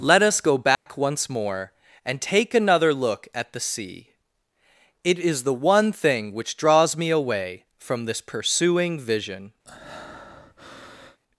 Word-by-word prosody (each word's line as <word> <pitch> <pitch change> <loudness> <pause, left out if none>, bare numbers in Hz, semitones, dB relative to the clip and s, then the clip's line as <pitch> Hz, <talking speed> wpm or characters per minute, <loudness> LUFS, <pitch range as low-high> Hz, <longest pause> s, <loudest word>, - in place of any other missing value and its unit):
Let 170 +8 +6
us 210 -2 +4
go 135 - +2
back 135 +2 0
once 140 +1 -2
more 100 -6 -6 0.3
and 130 +2 -5
take 210 - +1
another 175 -8 +5
look 135 -3 -3
at - - -7
the - - -9
sea. - - -6 0.9
It 180 0 +1
is 165 -7 -1
the 135 - 0
one 195 - +3
thing 120 - -1
which 115 +2 -7
draws 155 +1 +4
me 165 -1 -2
away 105 - -3
from 120 -3 -6
this 115 0 -4
pursuing 175 +7 0
vision." 105 -4 -6
140 Hz, 135 wpm, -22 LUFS, 115-170 Hz, 0.9 s, Let